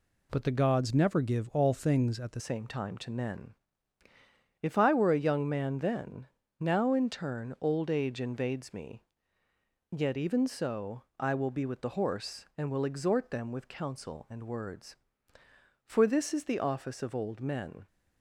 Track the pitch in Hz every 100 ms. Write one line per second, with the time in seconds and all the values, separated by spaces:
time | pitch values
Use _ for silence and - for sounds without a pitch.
0 | _ _ _ 135 139 127 135 131 123 131
1 | 185 170 120 120 113 147 139 135 151 139
2 | 120 117 120 123 - 117 110 127 101 101
3 | - 117 120 92 - _ _ _ _ _
4 | _ - _ _ _ _ 160 202 226 294
5 | 196 151 151 147 143 147 139 135 170 226
6 | - - 127 _ _ _ 160 185 240 262
7 | 254 - 156 120 117 - 156 156 160 151
8 | 135 123 123 123 127 131 - 101 71 -
9 | _ _ _ _ _ _ _ _ _ 151
10 | 143 131 165 247 262 - 143 110 101 120
11 | _ - 135 135 135 127 135 123 120 196
12 | 180 98 - - - - 147 135 139 139
13 | 165 233 247 123 117 123 - - 151 131
14 | - 78 - 113 113 117 107 87 - -
15 | _ _ _ - - - _ _ _ -
16 | 220 277 294 302 - 233 139 135 - -
17 | 127 127 110 113 135 135 90 - 104 _
18 | _ _